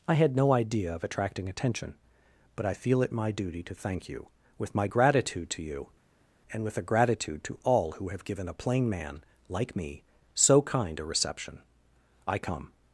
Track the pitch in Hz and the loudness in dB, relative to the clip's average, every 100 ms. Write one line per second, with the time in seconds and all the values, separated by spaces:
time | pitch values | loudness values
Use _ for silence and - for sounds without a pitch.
0 | - 160 156 127 139 127 110 113 87 82 | 2 4 4 4 4 4 2 -2 -2 -4
1 | 104 - 98 - 92 - 127 110 - - | -4 -2 -2 -4 -8 -2 -2 -2 -8 -14
2 | _ _ _ _ _ - 101 90 123 127 | _ _ _ _ _ -6 -4 -2 0 2
3 | 127 117 110 101 95 85 87 95 104 92 | 0 -2 -4 -4 -6 -8 -12 -8 -6 -6
4 | - 69 - _ _ _ 107 104 101 120 | -8 -14 -14 _ _ _ -4 -2 0 4
5 | 131 139 - 90 80 - 78 69 - _ | 6 4 0 -8 -8 -8 -6 -8 -10 _
6 | _ _ _ _ _ 110 107 110 90 113 | _ _ _ _ _ -4 -4 -4 2 4
7 | 120 110 - 76 - - 131 123 80 - | 4 4 -2 -8 -10 -4 2 2 2 -4
8 | 95 92 - 98 90 82 131 127 123 92 | -6 -6 -6 -6 -6 -4 -2 0 0 -2
9 | 73 71 _ _ _ 92 117 98 73 71 | -6 -10 _ _ _ -4 -4 -4 -8 -10
10 | _ _ _ - - 139 143 135 92 78 | _ _ _ 2 6 6 6 -2 -2 -4
11 | 78 - - - - - _ _ _ _ | -4 -2 -2 -4 -12 -14 _ _ _ _
12 | _ _ - 98 - 80 - _ _ | _ _ -4 -2 -2 -6 -8 _ _